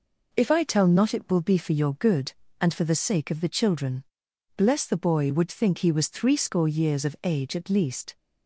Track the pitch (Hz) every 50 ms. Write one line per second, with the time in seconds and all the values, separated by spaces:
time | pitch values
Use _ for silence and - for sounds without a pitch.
0 | _ _ _ _ _ _ _ - 240 - 302 339 320 - - 208 190 175 175 185
1 | 214 214 - - - - 185 180 165 - 190 175 - - 160 147 151 143 139 _
2 | - 226 190 139 135 - - _ - - _ _ 180 175 - - 175 151 165 -
3 | - - 185 160 139 - 160 156 175 160 - - 233 214 175 143 135 131 131 131
4 | - _ _ _ _ _ _ _ _ _ _ - 190 226 277 294 - - - 170
5 | - 175 165 151 143 139 139 160 175 - - - 240 196 165 - - 170 151 156
6 | 151 - - - - 254 285 285 - - - 180 160 156 151 156 160 156 147 139
7 | 139 147 143 _ - 185 160 139 135 - - 175 175 - 196 208 175 131 123 -
8 | - - - _ _ _ _ _ _